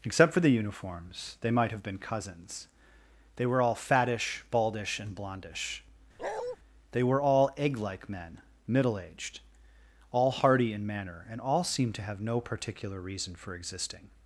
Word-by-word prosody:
Except 165 0 +7
for 185 - +5
the 155 -5 +7
uniforms, 95 -6 -3
they 115 - 0
might 120 -2 +4
have 110 -3 -8
been 100 -2 -7
cousins 100 -4 -8 0.7
they 120 - 0
were 125 +1 +3
all 120 -2 +4
fattish, 120 -1 +2
baldish 110 -3 +1
and 105 -2 -9
blondish. 95 -1 -7 1.1
They 120 - +1
were 130 +2 +4
all 135 -1 +6
egg 145 -4 0
like 100 -2 -6
men, 90 -5 -11 0.3
middle 120 -2 +3
aged, 90 - -10 0.7
all 125 +2 +4
hearty 125 -5 +5
in 105 0 -6
manner 95 -4 -7
and 120 +3 -9
all 160 +7 +2
seemed 125 - +1
to 110 - -7
have 105 -1 -7
no 115 +3 -1
particular 110 -4 -7
reason 95 -1 -6
for 90 +1 -11
existing. 85 -1 -7
110 Hz, 160 wpm, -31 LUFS, 95-125 Hz, 1.1 s, Except